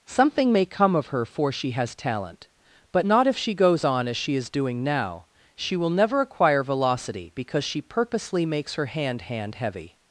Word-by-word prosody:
Something 270 -1 +4
may 195 -4 +5
come 195 0 +3
of 150 - 0
her 120 -4 -3
for 145 +3 -1
she 135 +1 -4
has 125 -2 -3
talent, 100 -7 -6 0.4
but 180 -2 +2
not 225 +7 +5
if 270 - +3
she 225 - -1
goes 180 -5 +4
on 130 -4 +1
as 120 - -4
she 145 +4 -1
is 130 -3 -4
doing 130 -3 -2
now; 95 - -2 0.3
she 190 - -3
will 170 -2 0
never 220 +10 +3
acquire 160 - +3
velocity 125 -9 -2
because 135 - -3
she 150 +2 -3
purposely 225 -5 -2
makes 150 -3 -4
her 150 - -2
hand 135 -4 -4
hand 110 -3 -7
heavy. - - -8
145 Hz, 195 wpm, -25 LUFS, 125-185 Hz, 0.4 s, may